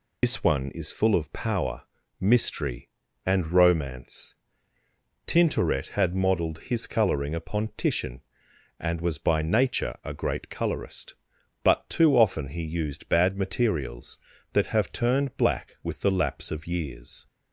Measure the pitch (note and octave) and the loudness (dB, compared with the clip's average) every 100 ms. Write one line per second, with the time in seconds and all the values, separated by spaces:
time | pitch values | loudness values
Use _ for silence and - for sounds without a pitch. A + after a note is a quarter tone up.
0 | _ _ A#2+ - F#2+ C#2+ C2+ E2 D#2 - | _ _ -2 2 2 2 -2 -6 -8 0
1 | A2 F#2+ D#2 - A2+ G2+ C2+ A#1 _ _ | 2 2 0 -6 -2 0 -2 -4 _ _
2 | _ _ F#2+ A#2+ - - C#2+ A#1+ - _ | _ _ 4 4 2 -4 -6 -6 -14 _
3 | _ _ - F#2+ D#2+ F2+ F2+ E2 C#2 B1+ | _ _ -2 0 2 6 6 4 -2 -8
4 | - - - _ _ _ _ _ _ _ | -12 -12 -12 _ _ _ _ _ _ _
5 | _ _ - E3+ E3+ - E2+ C2+ - - | _ _ 0 2 4 2 0 0 -2 0
6 | F#2 F#2 F#2+ F2 E2 D#2 - A#2+ - - | 0 2 2 2 -2 -4 -4 -4 -2 0
7 | G2+ C#2+ C#2+ E2 - G#2 G#2+ - - - | 2 0 -2 -4 -2 -4 -4 -2 -2 -2
8 | C2 B1+ _ _ _ _ _ _ E2 E2 | -8 -10 _ _ _ _ _ _ -4 0
9 | E2+ D#2 - D#2 D#2+ G#2+ C3 - B1 - | -2 0 0 0 2 2 2 -2 -6 -6
10 | - D2 D2 C#2+ - - A2+ D2+ A1+ - | -10 -4 -4 -4 -8 -4 -2 -2 -6 -12
11 | - - _ _ _ _ F#2+ - _ - | -14 -20 _ _ _ _ 2 2 _ 2
12 | D#3+ C3 A2 - C2+ E2+ D#2+ E2 D2+ C#2 | 4 6 4 2 -6 -4 -4 -2 -2 -4
13 | - E2 F#2 F#2+ F#2+ - A#2+ E2 B1 A#1+ | 0 2 2 0 -4 0 0 0 -4 -10
14 | - - _ - _ G#2 - A2+ G2 - | -14 -18 _ -20 _ 0 2 0 0 -2
15 | A#2+ C3+ C#3+ - G#2+ A#1+ - _ D#2+ - | 0 2 -2 0 0 0 -8 _ -6 0
16 | G2 F#2+ C#2+ - - D#2 E2+ F2 D2+ A#1 | 0 2 0 -4 -6 -6 -2 -2 -2 -8
17 | A#1 - - _ _ | -12 -14 -16 _ _